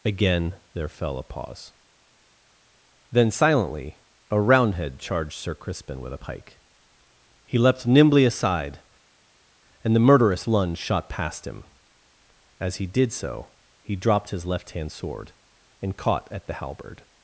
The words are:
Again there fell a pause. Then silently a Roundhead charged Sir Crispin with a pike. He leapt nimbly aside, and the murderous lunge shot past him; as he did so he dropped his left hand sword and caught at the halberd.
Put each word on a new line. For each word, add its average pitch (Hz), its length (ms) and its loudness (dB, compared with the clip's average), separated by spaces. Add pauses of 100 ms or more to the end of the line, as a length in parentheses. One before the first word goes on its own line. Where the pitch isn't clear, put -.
Again 92 520 0 (180)
there 78 140 -6
fell 73 300 -6
a 69 60 -10
pause. - 500 -14 (1400)
Then 117 180 4
silently 85 720 0 (300)
a 104 80 2
Roundhead 104 600 2
charged 80 380 -6
Sir - 160 -8
Crispin 73 480 -10
with 64 120 -10
a 62 40 -10
pike. - 420 -14 (880)
He - 120 -2
leapt 123 280 2
nimbly 143 400 6
aside, 87 540 -2 (1040)
and 113 120 2
the 113 40 6
murderous 117 480 4
lunge 95 320 0
shot - 300 -4
past - 380 -8
him; 53 180 -14 (920)
as 92 180 -6
he 98 100 -6
did 120 260 0
so 58 360 -10 (340)
he 104 120 -6
dropped 104 360 0
his 87 160 -8
left 90 240 -6
hand 78 200 -8
sword 57 420 -12 (480)
and 95 160 -6
caught 92 340 -4
at - 160 -12
the 82 80 -8
halberd. - 500 -14 (180)